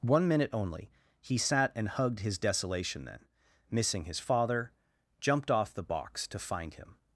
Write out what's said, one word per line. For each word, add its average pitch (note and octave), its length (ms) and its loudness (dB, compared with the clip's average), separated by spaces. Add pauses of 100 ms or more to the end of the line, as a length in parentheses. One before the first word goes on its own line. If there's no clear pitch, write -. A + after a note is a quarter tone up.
One D3+ 260 4
minute D3+ 240 4
only G2 380 -4 (320)
he B2+ 160 0
sat C3+ 380 2
and A2 120 -2
hugged A#2+ 340 0
his G2 180 -2
desolation F#2 640 -2
then, G#1+ 140 -12 (500)
missing G#2+ 360 0
his E2 140 -6
father, A#2+ 520 0 (480)
jumped C#3+ 320 2
off A2 240 2
the F#2+ 80 -4
box D#2 460 -4
to G2+ 100 -6
find E2+ 340 -6
him. - 240 -18 (180)